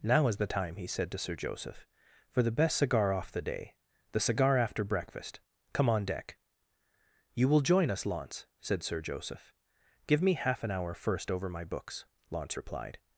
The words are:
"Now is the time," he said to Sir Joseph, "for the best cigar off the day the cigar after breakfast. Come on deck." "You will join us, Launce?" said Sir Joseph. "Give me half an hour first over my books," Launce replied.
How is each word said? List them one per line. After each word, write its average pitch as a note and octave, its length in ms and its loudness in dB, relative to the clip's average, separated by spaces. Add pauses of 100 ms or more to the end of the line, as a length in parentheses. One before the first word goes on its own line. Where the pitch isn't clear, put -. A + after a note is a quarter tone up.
"Now C3 240 4
is G#2 100 0
the G#2 100 0
time," F2+ 300 -2
he F2+ 100 -6
said F2+ 240 -2
to F#2+ 60 -4
Sir F2 180 -4
Joseph, - 500 -8 (460)
"for B2+ 100 2
the A#2 100 2
best D3+ 260 0
cigar A2+ 360 4
off F#2 180 -4
the E2+ 100 -4
day A1 340 -8 (360)
the A2 80 0
cigar C3 380 4
after A2+ 260 0
breakfast. - 560 -4 (340)
Come C3+ 160 4
on G#2+ 160 2
deck." - 320 -6 (960)
"You B2 140 4
will D3 140 8
join E3+ 280 6
us, G2 160 -2
Launce?" E2 400 -4 (140)
said F#2 240 0
Sir E2 180 -4
Joseph. - 520 -8 (540)
"Give D3 140 4
me F#3 120 4
half C3 300 -2
an G#2+ 80 -4
hour F2+ 220 -2
first - 360 -2
over F#2 200 -2
my E2+ 140 -6
books," - 420 -10 (240)
Launce D#2 280 -6
replied. A1+ 420 -10 (180)